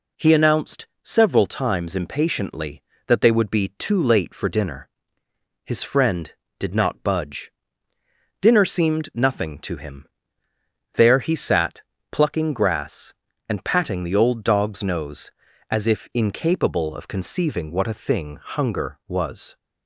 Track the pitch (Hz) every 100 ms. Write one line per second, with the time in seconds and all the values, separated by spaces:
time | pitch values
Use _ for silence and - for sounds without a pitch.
0 | _ _ 156 156 156 156 - - - _
1 | - - 214 123 98 - 127 92 85 92
2 | 87 143 160 - 101 - 78 - _ _
3 | - 117 117 113 107 110 98 _ - 202
4 | 135 110 87 - 98 107 95 69 - _
5 | _ _ _ _ _ _ - 120 - 143
6 | 127 87 80 _ _ _ 92 101 98 -
7 | 101 92 73 71 - _ _ _ _ _
8 | _ _ _ _ 202 226 185 - 160 156
9 | 156 117 131 - 80 73 - 78 73 67
10 | - _ _ _ _ _ _ _ _ -
11 | 117 131 - 160 - 90 82 - _ _
12 | _ - 151 156 156 117 101 78 73 -
13 | - _ _ _ - 104 - 180 165 90
14 | 87 101 120 117 107 104 107 101 98 87
15 | 73 76 - _ _ _ _ 110 104 107
16 | - 123 107 - 165 175 104 85 78 76
17 | - 95 - - 170 92 78 87 98 107
18 | - 110 76 71 - - 131 87 67 -
19 | _ 90 78 - - - _ _